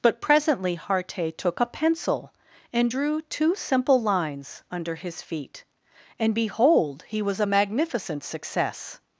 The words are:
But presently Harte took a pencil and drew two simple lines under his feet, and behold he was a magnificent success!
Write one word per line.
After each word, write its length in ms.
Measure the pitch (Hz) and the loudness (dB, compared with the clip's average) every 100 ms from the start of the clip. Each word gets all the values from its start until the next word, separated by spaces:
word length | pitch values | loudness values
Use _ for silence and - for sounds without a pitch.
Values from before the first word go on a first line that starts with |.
But 200 | 233 226 | 2 2
presently 540 | - 302 302 208 185 | 2 4 4 0 0
Harte 640 | 175 - 190 180 - 165 - | -4 -2 -2 -2 -4 -4 -2
took 220 | 180 - | -2 0
a 60 | |
pencil 680 | 240 - 320 320 - 139 - _ _ - _ | -4 0 0 0 0 -2 -4 _ _ -20 _
and 180 | 240 240 | 0 0
drew 320 | 254 294 311 | 0 -2 -2
two 320 | - - 311 | -6 0 0
simple 460 | 392 - 262 254 254 | 0 0 0 4 4
lines 640 | 214 190 156 139 139 - _ | 4 0 0 -4 -12 -18 _
under 240 | 180 170 | -6 -4
his 260 | 160 180 160 | -6 -6 -10
feet, 420 | - 160 135 - _ _ _ _ - _ | -8 -8 -8 -14 _ _ _ _ -20 _
and 160 | 226 | 0
behold 680 | 214 220 214 262 311 151 139 - | 0 -2 4 6 6 2 -4 -8
he 140 | 214 | -4
was 180 | 202 196 | -2 0
a 80 | |
magnificent 800 | 202 196 202 226 330 220 - 147 | 2 2 2 0 0 -2 -4 -8
success! 760 | - 156 - 180 135 - - - _ | -6 -10 -4 -2 -2 -4 -16 -18 _